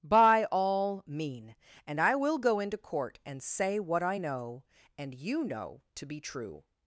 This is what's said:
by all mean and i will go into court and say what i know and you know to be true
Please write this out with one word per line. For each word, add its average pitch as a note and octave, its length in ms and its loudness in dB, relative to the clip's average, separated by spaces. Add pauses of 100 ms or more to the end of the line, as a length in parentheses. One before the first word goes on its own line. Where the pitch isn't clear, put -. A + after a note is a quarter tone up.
by A3 420 8
all G3 600 0
mean C3+ 500 -8 (300)
and D3+ 140 -4
i G#3 160 4
will C#4+ 220 0
go A#3 220 2
into G3+ 180 -4
court - 480 -6
and C3+ 160 -10
say G3+ 380 -2
what E3+ 220 -2
i F#3+ 160 -2
know C3 480 -6 (320)
and C#3 180 -10
you A3+ 300 -4
know A2+ 380 -8 (140)
to D3 100 -12
be D3+ 140 -12
true G2 440 -12 (220)